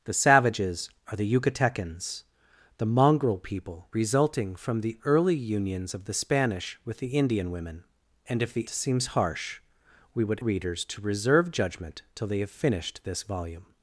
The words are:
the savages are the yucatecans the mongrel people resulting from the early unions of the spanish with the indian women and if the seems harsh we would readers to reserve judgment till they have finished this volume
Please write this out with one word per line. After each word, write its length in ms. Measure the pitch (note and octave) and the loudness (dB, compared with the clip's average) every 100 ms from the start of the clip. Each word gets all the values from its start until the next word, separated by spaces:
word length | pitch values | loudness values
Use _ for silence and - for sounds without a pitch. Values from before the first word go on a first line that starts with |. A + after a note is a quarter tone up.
the 80 | - | -4
savages 760 | - D3 C#3 A#2+ - F#2+ E2+ - _ - | 2 8 8 8 0 -2 -4 -10 _ -10
are 40 | |
the 160 | G#2 G#2 | -4 2
yucatecans 920 | B2 C3+ B2+ B2+ A2+ F2 E2+ - - _ _ _ _ _ _ | 4 2 2 0 0 -8 -8 -10 -12 _ _ _ _ _ _
the 80 | A2 | 0
mongrel 500 | A#2+ C#3 D3+ C3 F#2+ | 6 6 6 2 -2
people 500 | - F#2+ F#2 E2+ - | -6 -8 -8 -16 -6
resulting 600 | A2 A2 C3 D3 - G2 | -2 2 4 2 0 -6
from 260 | F#2 - A2+ | -6 -4 -2
the 160 | A2 A2+ | -4 -6
early 300 | C#3+ D3+ F3+ | 2 4 4
unions 580 | D#3+ A2+ G#2 G2 F#2 F#2 | 0 0 -2 0 -4 -6
of 120 | G2 | -8
the 80 | G2 | -6
spanish 680 | G2+ - C#3 B2+ F#2 - - | -6 0 2 2 -2 -8 -12
with 140 | A#2 A2+ | -10 -8
the 220 | B2+ C#3+ | -2 0
indian 320 | C#3 G#2+ F2+ | 2 0 -2
women 320 | F2 E2 E2 _ _ _ _ - | -6 -8 -12 _ _ _ _ -6
and 140 | A#2+ | -2
if 100 | A#2 | -2
the 180 | A#2+ A2+ | -4 -6
seems 380 | - - B2+ B2+ | -6 -2 -2 0
harsh 520 | C3 F2+ D#2 - - _ _ _ _ _ | 0 0 -2 -10 -12 _ _ _ _ _
we 100 | A#2+ | -4
would 160 | G#2+ G#2+ | -2 0
readers 460 | A#2 F#2+ F2+ E2+ | 0 0 -2 -6
to 160 | - - | -8 -6
reserve 500 | G#2 G2+ A2+ D3+ F3 | -4 -2 4 4 4
judgment 520 | D#3+ F#2+ - E2 - _ | -2 -2 -4 -12 -14 _
till 140 | - G#2 | -8 -4
they 120 | G2+ | -2
have 100 | G2+ | -4
finished 500 | - D3 F#2+ - - | -2 0 0 -4 -10
this 180 | - F2 | -8 -8
volume 420 | - F#2+ E2+ E2 - _ | -6 -6 -6 -12 -18 _